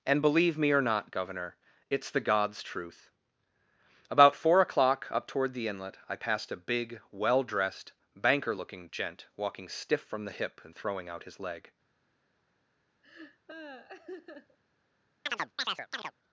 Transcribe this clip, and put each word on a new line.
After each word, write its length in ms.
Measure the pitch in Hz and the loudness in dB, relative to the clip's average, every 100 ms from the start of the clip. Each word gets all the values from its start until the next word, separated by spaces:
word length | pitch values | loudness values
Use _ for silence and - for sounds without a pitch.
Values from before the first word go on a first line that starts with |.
"'And 180 | - 147 | 2 4
believe 340 | 147 156 175 151 | 4 4 2 2
me 160 | 147 | 2
or 100 | 143 | 4
not, 280 | 127 107 - | 2 0 -2
Governor, 460 | 98 92 92 87 - _ _ _ | -6 -4 -6 -8 -12 _ _ _
it's 200 | 135 - | -4 -2
the 100 | 139 | -2
God's 420 | 113 107 104 104 | 2 2 2 -4
truth. 480 | - 98 87 - _ _ _ _ _ _ _ _ _ _ _ | -10 -8 -10 -14 _ _ _ _ _ _ _ _ _ _ _
About 240 | 143 143 | 8 8
four 260 | - 160 180 | 8 6 6
o'clock 460 | 180 - 131 135 - | 6 4 4 2 -2
up 160 | 120 - | -4 -2
toward 260 | 139 131 | -2 -2
the 160 | 127 110 | -2 -6
Inlet 300 | 98 95 - - | -6 -10 -12 -10
I 80 | 101 | -6
passed 340 | - 107 - | -2 -4 -4
a 60 | 95 | -8
big, 440 | - 120 117 113 _ | -2 -2 -4 -10 _
well 300 | 98 107 127 | -2 4 4
dressed, 500 | 120 104 95 - - _ _ 98 | 2 0 0 -2 -20 _ _ -2
banker 400 | 120 143 127 | 2 2 -2
looking 360 | 98 90 92 87 | -6 -6 -12 -12
gent 360 | - 92 85 - - | -8 -8 -8 -20 -6
walking 320 | 101 - 92 | -6 -4 -14
stiff 320 | - - 147 | -14 -4 -4
from 240 | - 107 | -4 -8
the 60 | 104 | -8
hip 300 | - 104 - | -6 -6 -8
and 120 | 82 | -20
throwing 340 | - 107 98 87 | -8 -6 -6 -8
out 160 | 85 | -12
his 140 | 92 - | -12 -10
leg. 340 | 92 85 - _ _ _ _ _ _ _ _ _ _ _ _ _ _ - 294 _ - 320 302 254 - 370 - 359 339 285 _ _ _ _ _ _ _ _ 285 226 139 - 254 185 117 262 180 _ _ | -10 -10 -16 _ _ _ _ _ _ _ _ _ _ _ _ _ _ -20 -20 _ -20 -16 -14 -16 -18 -18 -14 -16 -14 -20 _ _ _ _ _ _ _ _ -6 -6 -8 -6 -6 -6 -8 -8 -8 _ _